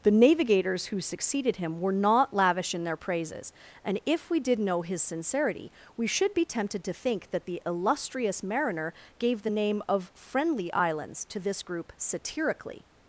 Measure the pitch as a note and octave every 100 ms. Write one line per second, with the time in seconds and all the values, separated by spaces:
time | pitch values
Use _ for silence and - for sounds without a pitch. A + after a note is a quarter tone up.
0 | G#3 G#3+ B3 D#4+ B3 F#3+ F#3 F3+ - G3
1 | - F3+ - C#4 B3+ F3+ E3 E3 F#3+ G3
2 | G3+ A#3 - G3+ F#3 F3 F3 F3 E3+ D#3+
3 | - F3 D#3+ - - - - - F#3+ -
4 | - D#4+ - E4+ B3+ A#3 G3+ F3 E3+ F3
5 | - E3 E3 C4+ C#4 E3 - - - -
6 | A3+ - G4+ F#4+ E4 A#3+ G3+ G3 F#3+ E3
7 | B3+ G3+ - F3+ - F3 F3 F3 F#3+ C#4+
8 | - C4 A3 - F#3+ A#3+ D4 E3 D#3+ -
9 | - _ A#3+ A#3 G#3+ G#3+ G#3 G#3 - G3+
10 | F#3 - - C4 E4 C4 F3 - F3 D#3
11 | B2 - - G#3 F#3+ G3 - E3+ - -
12 | - F3+ - - D#4 - - - - _